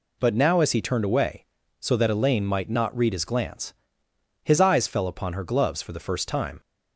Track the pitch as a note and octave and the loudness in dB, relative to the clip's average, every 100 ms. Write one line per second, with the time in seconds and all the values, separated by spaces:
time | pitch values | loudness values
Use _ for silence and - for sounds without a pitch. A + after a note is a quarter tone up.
0 | _ _ B2 G#2+ D3 F3+ D3+ A#2+ - B2 | _ _ 2 4 2 4 2 0 0 -2
1 | G2+ B2 G#2 - _ _ _ _ - A#2 | 2 2 0 -4 _ _ _ _ -2 2
2 | A2+ G#2 C3+ A#2 G2+ G2 G2 A#2+ A2 A#2+ | 2 2 2 2 0 -2 -2 -2 -2 0
3 | A#2+ F#2 - B2 E2+ - - _ _ _ | 0 0 -4 -4 -4 -8 -14 _ _ _
4 | _ _ _ _ - D#3 F#3+ D3+ - A2 | _ _ _ _ 0 4 4 4 0 -2
5 | F#2 - F#2 F2+ F2 B2+ G#2+ D2 - E2 | -2 -4 -6 -6 -4 0 0 -2 -10 -10
6 | - F2+ - D3 D#2 C#2+ _ _ _ | -4 -4 -4 -4 -6 -10 _ _ _